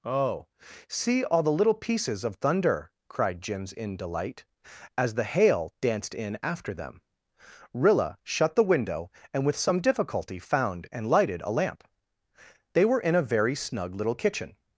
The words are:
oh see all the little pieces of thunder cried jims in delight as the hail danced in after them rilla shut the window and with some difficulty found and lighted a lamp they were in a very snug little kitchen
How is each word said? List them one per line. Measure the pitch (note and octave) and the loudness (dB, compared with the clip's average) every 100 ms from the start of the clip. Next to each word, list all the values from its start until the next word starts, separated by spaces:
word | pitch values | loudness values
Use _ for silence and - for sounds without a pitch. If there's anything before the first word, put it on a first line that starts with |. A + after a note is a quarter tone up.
oh | A2+ C3+ C3+ E2+ - _ - - - | -2 -2 -2 -4 -10 _ -20 -20 -10
see | - - B3+ | -4 0 0
all | - E3 | 2 2
the | D3+ | 4
little | D3+ G#3+ | 4 2
pieces | G#3+ - A3+ - G2+ | 2 -2 -2 -2 -2
of | A2 G2 | -4 0
thunder | C#3 F3+ F3 E2 - _ _ | 0 2 2 0 -4 _ _
cried | - G#2 F2+ | -2 -2 -2
jims | F2 G2 G2 | -6 -6 -6
in | - G#2+ F#2+ | -8 -8 -6
delight | F2+ E2+ G2 - _ _ - - - - | -6 -4 -6 -10 _ _ -20 -20 -8 -2
as | B2+ | 0
the | A2 | 0
hail | A2 F3 G#3+ G2+ E2 _ | -2 4 4 4 -2 _
danced | B2 G#2+ - | -2 -2 -6
in | - G#2+ G#2+ | -8 -8 -6
after | D3 F3 - | -6 -6 -8
them | E2+ C#2 - _ _ _ _ - - - | -8 -10 -12 _ _ _ _ -20 -20 -12
rilla | A#2+ E3+ F3 D#2+ - | 2 4 4 2 -6
shut | - - D#3+ | -10 0 2
the | - | 4
window | G3 D#3+ G#2 D#2+ F2 - - | 4 2 2 -6 -8 -16 -6
and | C#3 | 0
with | C#3 | 0
some | - - F3+ | 0 0 2
difficulty | B3+ B3+ F#3+ G2 - F#2 | 2 0 -2 -4 -4 -12
found | - C#3 A#2 F2+ - | -2 0 0 -4 -10
and | A#2+ A2 | -8 2
lighted | E3+ E3 F2 | 2 2 -2
a | F#2 | -2
lamp | A#2+ F3 - _ _ _ _ _ _ - _ _ | -2 -2 -6 _ _ _ _ _ _ -20 _ _
they | E3 | 4
were | G#3+ C4 | 4 4
in | E3 F3 | 2 2
a | |
very | A#2+ A2+ A2 C#3+ | 2 2 2 0
snug | - A2 F2+ F#2+ | -6 -6 -6 -2
little | G#2+ | -2
kitchen | A#2+ - - D2+ - _ | 0 -2 -2 -10 -14 _